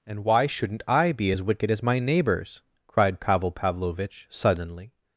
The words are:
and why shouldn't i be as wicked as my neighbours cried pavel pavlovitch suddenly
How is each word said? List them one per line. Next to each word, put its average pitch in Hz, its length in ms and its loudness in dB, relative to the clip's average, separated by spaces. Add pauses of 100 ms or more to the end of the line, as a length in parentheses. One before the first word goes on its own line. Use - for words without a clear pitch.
and 104 160 -8
why 113 240 4
shouldn't 110 420 -4
i 160 240 2
be 104 200 0
as 95 120 0
wicked 104 280 -2
as 110 120 0
my 120 160 0
neighbours 127 640 -2 (240)
cried 98 340 2
pavel 92 320 0
pavlovitch 90 800 -4
suddenly 87 640 -2 (240)